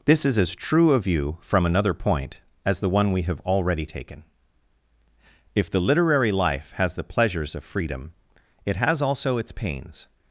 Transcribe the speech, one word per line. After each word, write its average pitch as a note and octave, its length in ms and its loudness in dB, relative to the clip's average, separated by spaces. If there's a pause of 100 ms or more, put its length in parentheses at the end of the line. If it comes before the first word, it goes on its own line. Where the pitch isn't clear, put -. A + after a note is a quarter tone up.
This E3 200 4
is B2 140 2
as F2+ 160 0
true D#3+ 380 2
a C3 60 4
view, D#2+ 420 -2
from F2+ 240 2
another F2+ 280 2
point, C#2+ 480 -2 (240)
as G2 140 0
the G2+ 100 0
one G2+ 220 2
we F#2 120 0
have E2+ 180 -4
already F2+ 440 -2
taken. C#2+ 380 -14 (1300)
If G2 160 -2
the F#2+ 100 0
literary C#3 520 2
life E2 460 -2
has F2+ 180 -2
the F2 80 -6
pleasures F2+ 500 -2
of D2 100 -10
freedom, D2 500 -8 (520)
it F#2+ 120 -2
has C#3 240 0
also C3+ 360 -2
its A2+ 140 -6
pains. - 560 -8 (240)